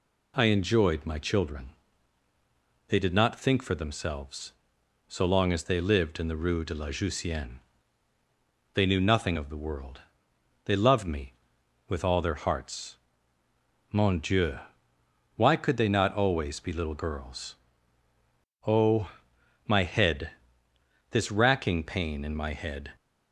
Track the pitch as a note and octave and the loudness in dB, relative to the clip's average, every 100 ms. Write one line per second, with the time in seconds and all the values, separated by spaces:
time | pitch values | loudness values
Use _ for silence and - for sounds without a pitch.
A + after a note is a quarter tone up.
0 | _ _ _ - A2+ G2+ F2+ A2+ G2 D#2 | _ _ _ 2 4 4 4 4 4 2
1 | D#2+ D2+ - G#2 D#2 C#2 B1+ _ _ _ | -4 -8 0 0 0 -6 -14 _ _ _
2 | _ _ _ _ _ _ _ _ _ G2+ | _ _ _ _ _ _ _ _ _ 0
3 | F#2 F#2 A2+ - - C3 - D#2 D#2 - | 2 2 2 2 0 0 -2 -6 -6 -6
4 | E2 C#2+ C#2+ - - _ _ _ _ _ | -6 -6 -10 -16 -18 _ _ _ _ _
5 | _ - F#2 F#2+ F2+ F2 - F2+ F2+ G#2 | _ -2 2 4 4 0 0 -2 2 2
6 | E2 - E2 D#2+ E2+ E2+ D#2+ D#2 D2+ D#2+ | 2 -4 -6 -2 -2 -2 -4 -6 -6 -4
7 | G2 - F2 D#2+ B1+ B1 _ _ _ _ | -4 -4 -6 -6 -8 -14 _ _ _ _
8 | _ _ _ _ _ _ _ - F#2+ F#2+ | _ _ _ _ _ _ _ 0 2 4
9 | F#2+ A2 F#2+ E2+ C#2+ D2+ D2+ C#2+ C2 C2 | 4 2 0 -4 -6 -8 -8 -8 -10 -18
10 | _ _ _ _ _ _ - G2 A2+ C3+ | _ _ _ _ _ _ -2 2 4 4
11 | F#2 D2 C2+ _ _ _ _ _ _ F2+ | 0 -8 -10 _ _ _ _ _ _ -2
12 | F#2 F2+ E2 D2+ F2+ C#2+ - - - - | 2 2 0 -2 -2 -4 -6 -14 -14 -20
13 | _ _ _ _ _ _ _ _ _ G#2 | _ _ _ _ _ _ _ _ _ 2
14 | G#2 F2 - F#2+ D#2+ C2+ - _ _ _ | 2 2 0 2 2 -4 -16 _ _ _
15 | _ _ _ - A#2 D#3+ - A#2+ G#2+ G2+ | _ _ _ 2 2 4 0 2 2 4
16 | F#2+ G2+ G2 E2+ D2 D2 - F2 D#2+ D2+ | 2 2 0 0 -2 -6 -6 -4 -4 -4
17 | E2 C#2 B1+ - - - _ _ _ _ | -6 -6 -12 -14 -16 -18 _ _ _ _
18 | _ _ _ _ _ _ - A2 A2 A2 | _ _ _ _ _ _ 0 4 4 2
19 | G2+ - _ _ _ _ - G2+ F2+ - | -2 -14 _ _ _ _ 2 2 2 2
20 | F#2 D2 C#2+ - _ _ _ _ _ _ | 2 2 -8 -14 _ _ _ _ _ _
21 | _ A#2 - G#2 B2 C3+ - E2+ D#2 G2 | _ -4 -2 2 4 4 0 -2 -2 -4
22 | D#2+ D2 D2+ D2+ D2+ D2+ D#2 C#2+ C#2+ - | -4 -4 -6 -4 -6 -6 -8 -10 -12 -20
23 | _ _ _ | _ _ _